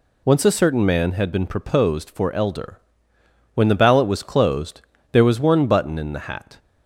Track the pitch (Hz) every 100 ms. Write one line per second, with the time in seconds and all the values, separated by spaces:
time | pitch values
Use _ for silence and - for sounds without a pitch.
0 | _ _ - 143 208 - 170 127 98 87
1 | 85 92 95 92 90 - - 151 101 78
2 | - - 95 - 104 78 - - _ _
3 | _ _ _ _ _ - 107 101 117 131
4 | 110 98 - 143 101 69 80 - _ _
5 | _ 120 120 117 151 160 131 101 76 80
6 | 76 71 - 58 - - _ _